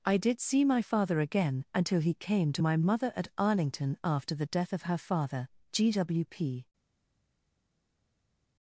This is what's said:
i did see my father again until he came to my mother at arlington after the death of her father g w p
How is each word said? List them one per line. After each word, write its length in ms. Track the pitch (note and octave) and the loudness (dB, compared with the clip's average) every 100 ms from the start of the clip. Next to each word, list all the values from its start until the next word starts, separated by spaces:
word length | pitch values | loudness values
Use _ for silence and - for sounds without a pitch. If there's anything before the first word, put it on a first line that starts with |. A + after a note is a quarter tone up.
i 140 | - G3 | 2 2
did 240 | A3+ A#3+ | 2 0
see 240 | - C4+ | 0 2
my 160 | C#4 B3+ | 4 2
father 400 | - A3 F#3 D#3+ | 0 0 2 0
again 460 | D3+ G3+ D#3+ C3 - | 0 0 0 -2 -2
until 260 | - F3 F3+ | -2 0 2
he 140 | D#3+ | 0
came 400 | D#3+ - G#3 D3+ | -2 -2 0 2
to 80 | C#3+ | 2
my 180 | D#3+ D#3+ | 2 2
mother 340 | E3+ A3+ B3+ - | 2 2 -2 -4
at 140 | F3+ - | -8 -2
arlington 640 | G3+ G#3 D3 - C#3 C#3 | 0 0 -2 -2 -6 -4
after 320 | F3 C#3+ - D3+ | -2 -2 -2 -4
the 100 | D3 | -2
death 260 | F3 F3 | -2 -2
of 120 | F3+ | -4
her 140 | - F3 | -4 -6
father 520 | - F3 C#3 C3 B2+ - _ | -2 -2 -2 -6 -8 -14 _
g 200 | - A3 | 0 0
w 320 | G#3 E3+ E3 | 0 0 -2
p 440 | E3 - D3 B2+ - _ _ _ _ _ _ _ _ _ _ _ _ _ _ _ _ _ _ _ _ | -4 -4 -4 -4 -10 _ _ _ _ _ _ _ _ _ _ _ _ _ _ _ _ _ _ _ _